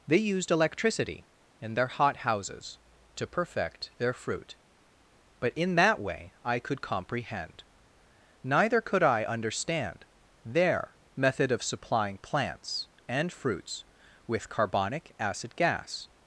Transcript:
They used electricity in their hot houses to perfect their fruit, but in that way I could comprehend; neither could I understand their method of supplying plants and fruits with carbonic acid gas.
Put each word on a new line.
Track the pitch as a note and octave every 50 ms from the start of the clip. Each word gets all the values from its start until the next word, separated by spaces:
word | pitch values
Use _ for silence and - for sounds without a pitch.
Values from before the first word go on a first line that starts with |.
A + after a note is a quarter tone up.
| _
They | - D3+
used | G#3 A3 G#3 G3 F#3 F3+ -
electricity | F3+ D#3+ D#3+ D#3 - - - A3+ - - A#2+ F#2+ E2+ F2 - _ _ _ _ _ _ _
in | A#2 A2 A2
their | A#2+ B2+
hot | A#2+ - - D3 C#3 C3
houses | - - B2 A2+ G2+ F#2+ E2+ - - - - - _ _ _ _ _ _ _ _
to | - A#2+
perfect | - - F3 F3 - - - F2 D#2+ - - - - _
their | _ B2 B2 B2
fruit, | - - - G2+ - - - - _ _ _ _ _ _ _ _ _ _ _ _ _ _ _ _ _
but | A#2+ A#2+ -
in | D3+ E3+ F#3+ F3+
that | E3 F3+ G#3+ A3 -
way | G#2 F#2 E2 - F#2+ F2+ _ _ -
I | A#2+ A#2+ B2
could | - - D3 C3+
comprehend; | - - A2 F#2+ F2+ - A#2+ A#2+ A2+ - - F#2+ D#2+ - - - - _ _ _ _ _ _ _ _ _ _ _ _ _ _ _ -
neither | C3 C#3 D#3 G3 A3+ A#3+ A3+
could | - - - F#3 E3+
I | C#3+ A#2+ A2 G#2+
understand | - A2+ A2+ A2+ A2 - - - - E3 D#3 A#2+ F2 - - - _ _ _ _ _ _ _ _
their | A#2 A#2+ D#3+ F3+ F3 B2+ F#2+ - - - _ _ _ _
method | - C3+ C3+ - - C#3 B2+
of | B2 G#2+ -
supplying | - - - - - B2+ A2+ G#2 G2+ G2
plants | - - - - D3 B2 F2+ C#2 - - - - - - - _ _ _
and | - A#2+ C#3 D#3+ F3
fruits | - - - C3+ G2 D#2 - - - - - - _ _ - - - - _
with | - A2+ G#2 - -
carbonic | - - A2 G2 - G2+ F#2+ G2+ B2+ E3 _ - -
acid | - A2+ G2+ F#2+ - - B2 -
gas. | - E3+ E3 A#2 - - - - - - - _ _ _